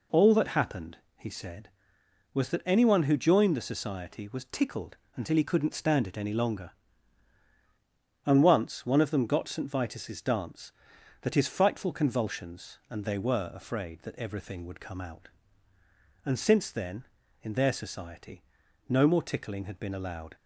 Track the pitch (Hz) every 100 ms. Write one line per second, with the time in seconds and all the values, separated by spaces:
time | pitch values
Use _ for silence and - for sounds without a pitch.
0 | _ 160 208 220 - 160 123 95 82 -
1 | _ _ 110 - 92 87 107 _ _ _
2 | _ _ _ 135 131 165 175 196 240 196
3 | 143 147 160 190 208 135 - 117 110 95
4 | 87 - 104 131 - - 277 107 82 -
5 | _ - 117 160 147 165 147 - - 147
6 | 104 107 104 110 120 101 87 _ _ _
7 | _ _ _ _ _ _ _ _ _ _
8 | _ _ - 139 165 139 113 - 127 143
9 | 156 147 113 151 - - 143 135 120 -
10 | - 107 - 110 82 - - _ _ -
11 | - _ 127 147 139 - 196 - 180 139
12 | 143 120 107 - 87 87 - - _ 110
13 | 101 101 110 120 87 95 - 113 87 82
14 | - - 110 101 - 92 87 85 - 92
15 | 90 82 - _ _ _ _ _ _ _
16 | _ _ - 131 - 214 - - 90 101
17 | - _ _ _ 113 107 135 - 101 -
18 | 87 82 - 92 _ _ _ _ - 127
19 | 147 170 - 131 - 101 95 95 104 95
20 | 92 82 80 -